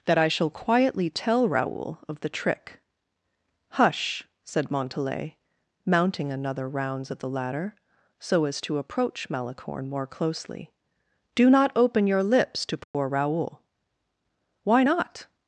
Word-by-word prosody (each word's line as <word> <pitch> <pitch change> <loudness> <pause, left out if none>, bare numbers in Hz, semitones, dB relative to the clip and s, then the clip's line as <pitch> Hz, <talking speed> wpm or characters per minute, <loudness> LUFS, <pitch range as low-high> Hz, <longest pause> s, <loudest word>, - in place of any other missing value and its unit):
"That 170 -1 +4
I 160 0 +6
shall 160 0 +1
quietly 230 - +2
tell 235 +8 +2
Raoul 165 - -2
of 155 -1 -10
the 155 - -3
trick." - - -4 0.9
"Hush!" - - +2 0.2
said - - -3
Montalais, 135 +2 -4 0.5
mounting 175 -4 +2
another 135 0 -4
rounds 135 -1 -5
of - - -8
the 130 - -6
ladder, 135 +10 -4 0.4
so 175 -5 +2
as 140 -1 -3
to 150 - -2
approach 245 - -3
Malicorne 130 +1 -7
more 135 -1 -4
closely, 160 +3 -5 0.6
"do 245 +1 +8
not 270 +1 +7
open 235 -3 +4
your 195 0 +3
lips 250 +6 +2
to 160 - -3
poor 140 -2 -4
Raoul." 145 +4 -2 1.0
"Why 235 +5 +6
not?" 320 +6 +1
160 Hz, 135 wpm, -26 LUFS, 135-210 Hz, 1.0 s, do